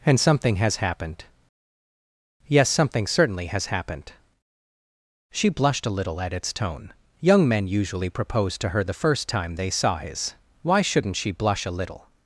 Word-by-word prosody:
"And 140 -5 +6
something 130 -6 +4
has 105 0 +1
happened?" 85 -2 -5 1.2
"Yes 145 -3 +6
something 120 - +2
certainly 90 -2 +2
has - - -3
happened." - - -6 1.2
She 215 - +2
blushed 140 -7 +1
a 115 - -1
little 95 -4 -5
at 90 0 -5
its 90 -1 -3
tone. - - -7 0.3
Young 190 -1 +6
men 105 -5 +1
usually 95 -2 -2
proposed 100 -2 -3
to - - -1
her - - 0
the - - -5
first 155 -6 0
time 85 -7 -3
they 95 +2 -4
saw - - +1
his. - - -6 0.3
Why 190 +5 +4
shouldn't 100 - 0
she 105 - -2
blush 100 +2 -1
a 95 - -5
little? 90 +1 -9
105 Hz, 165 wpm, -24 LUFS, 90-140 Hz, 1.2 s, And